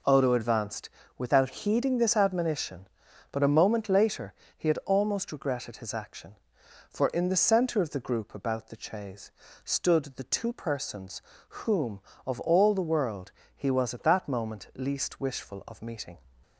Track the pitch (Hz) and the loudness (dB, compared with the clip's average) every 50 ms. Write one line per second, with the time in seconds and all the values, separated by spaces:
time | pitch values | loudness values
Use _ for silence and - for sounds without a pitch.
0 | _ 135 135 135 131 127 123 120 110 120 113 110 104 104 - - - - _ - | _ 6 4 6 6 4 2 2 2 2 0 0 0 -2 -8 -12 -14 -16 _ -20
1 | - _ _ - 123 117 147 135 131 127 - - - 202 214 233 226 269 254 240 | -20 _ _ -8 -2 4 4 4 4 2 -4 -6 -2 0 0 0 0 0 0 0
2 | 233 208 - 220 196 190 185 180 170 165 151 - - - 92 90 92 _ _ _ | 0 2 4 2 2 2 2 0 0 0 -2 -2 -6 -10 -10 -14 -16 _ _ _
3 | _ _ - - - _ - 139 143 143 143 156 175 208 226 226 220 - 190 196 | _ _ -20 -20 -20 _ 0 2 2 4 6 6 6 6 4 0 0 2 4 4
4 | 214 214 - - 113 98 _ _ - - _ _ - 156 151 - - - 196 196 | 4 4 0 -6 -10 -10 _ _ -20 -20 _ _ 0 0 0 0 0 2 2 2
5 | 208 214 202 196 - - 160 139 - 143 127 123 - - 117 - 120 104 - 113 | 2 2 -2 -2 -4 -6 -10 -6 -2 -2 -4 -2 -6 -12 -12 -10 -10 -6 -6 -6
6 | 101 - - - - 90 104 _ _ _ _ _ _ - - - - _ - - | -8 -8 -16 -16 -16 -16 -18 _ _ _ _ _ _ -20 -20 -20 -20 _ 0 0
7 | 143 - - 170 180 180 185 180 - - 220 233 262 247 - 214 175 151 - 135 | 0 2 2 0 0 2 0 0 2 4 4 4 2 2 0 0 0 0 -2 -6
8 | - - 123 113 104 _ - 101 - 117 113 113 - _ 117 - - - - 107 | -2 0 -2 -2 -2 _ -12 -6 -4 -4 -4 -4 -6 _ -14 -14 -12 -10 -10 -10
9 | 101 98 95 - - - _ _ - - - - _ - - - - 180 170 160 | -10 -10 -12 -14 -18 -20 _ _ -20 -20 -20 -20 _ -6 -6 0 2 4 4 4
10 | 143 143 135 - - _ - - - 233 233 - - 170 143 135 - - - 101 | 2 -2 -10 -10 -6 _ -4 -2 -2 -4 -4 -4 -4 -2 -2 -2 -4 -8 -8 -10
11 | 95 95 - - _ - - - _ _ - - - - 214 180 139 117 101 95 | -10 -10 -14 -16 _ -20 -20 -20 _ _ -14 -6 0 0 2 2 0 -2 -4 -8
12 | _ - - - _ 131 123 120 - - 165 180 202 214 208 190 175 156 160 156 | _ -20 -20 -10 _ -4 -4 -4 2 4 4 6 6 4 4 0 0 0 0 0
13 | 139 117 104 95 92 - _ _ _ _ _ _ - 135 131 131 127 120 - 117 | 0 -2 -4 -6 -10 -14 _ _ _ _ _ _ -2 0 2 2 0 -2 -4 0
14 | - 156 175 190 - - 131 120 113 110 110 110 - - _ - 131 139 139 135 | 2 4 4 4 2 -2 -2 -2 -2 -4 -8 -10 -14 -16 _ -6 -4 -4 -4 -4
15 | - - - - 135 131 127 - - - 101 98 - - - - 113 117 117 110 | -6 -8 -6 -6 -6 -4 -4 -6 -10 -10 -12 -12 -12 -14 -14 -10 -10 -10 -8 -10
16 | - - 87 - _ - _ _ _ _ _ | -12 -14 -14 -18 _ -20 _ _ _ _ _